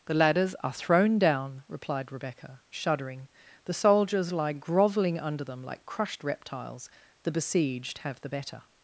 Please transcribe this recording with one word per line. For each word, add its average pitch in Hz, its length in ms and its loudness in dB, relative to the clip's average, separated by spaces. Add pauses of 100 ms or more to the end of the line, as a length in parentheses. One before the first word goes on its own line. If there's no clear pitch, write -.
"The 160 100 -4
ladders 160 480 4
are 131 100 -2
thrown 202 460 4
down," 135 480 2
replied 135 440 -6
Rebecca, 131 500 -12 (100)
shuddering; 135 580 -4 (360)
"the 175 80 -6
soldiers 202 600 4
lie 151 200 -2
grovelling 180 680 2
under 147 240 -4
them 127 200 -10
like - 220 -12
crushed - 380 -6
reptiles, 123 640 -8 (320)
The - 100 -2
besieged 143 680 -2
have 135 220 -8
the 135 80 -12
better." 131 340 -10 (220)